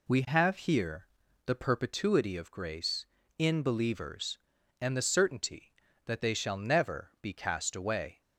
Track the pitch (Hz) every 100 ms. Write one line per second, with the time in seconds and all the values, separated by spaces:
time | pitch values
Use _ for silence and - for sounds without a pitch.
0 | - 127 131 160 180 190 - 143 85 78
1 | - _ _ _ - 127 - 123 143 -
2 | 202 190 104 90 82 - 85 80 - -
3 | - _ _ - 160 160 135 113 113 110
4 | 73 78 - - _ _ _ _ 127 131
5 | - 180 190 127 - - _ _ _ _
6 | - 113 117 107 107 98 107 160 123 76
7 | - _ 104 - 98 82 - 95 95 107
8 | 73 - _